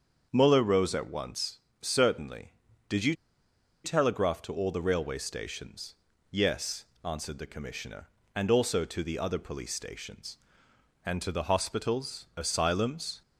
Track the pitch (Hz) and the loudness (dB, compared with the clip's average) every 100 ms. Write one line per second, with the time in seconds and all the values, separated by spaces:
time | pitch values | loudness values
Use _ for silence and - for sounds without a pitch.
0 | _ _ _ 123 143 139 107 95 92 87 | _ _ _ 6 8 8 6 4 4 0
1 | 65 73 64 - - - _ _ - - | -4 -6 -6 -6 -8 -8 _ _ -2 4
2 | 120 - 71 60 - _ _ _ _ 104 | 4 4 -8 -12 -16 _ _ _ _ 0
3 | 117 160 _ _ _ _ _ _ - 160 | 2 0 _ _ _ _ _ _ -2 2
4 | 135 104 92 80 - 87 95 87 87 87 | 2 4 0 0 -6 -2 0 0 2 2
5 | 71 67 - 62 55 - - - - _ | 0 -6 -6 -8 -8 -10 -12 -14 -16 _
6 | _ _ _ 98 95 - - - - _ | _ _ _ 2 2 2 -6 -8 -12 _
7 | 87 78 - 69 73 78 67 - 62 50 | -6 -6 -6 -8 -10 -10 -10 -10 -10 -12
8 | - _ _ 101 98 120 120 95 80 - | -16 _ _ -2 4 4 4 0 0 -4
9 | 82 73 92 87 - 71 58 - - - | -4 -2 -2 -4 -6 -10 -8 -8 -10 -12
10 | - - - - _ _ _ _ _ _ | -14 -14 -16 -18 _ _ _ _ _ _
11 | - 90 95 85 78 95 - 110 - 123 | -6 -4 -2 -4 2 2 2 -4 -2 -2
12 | 135 - - - 78 - 82 90 117 160 | -4 -14 -14 -8 -4 2 2 2 0 -2
13 | - - _ | -10 -12 _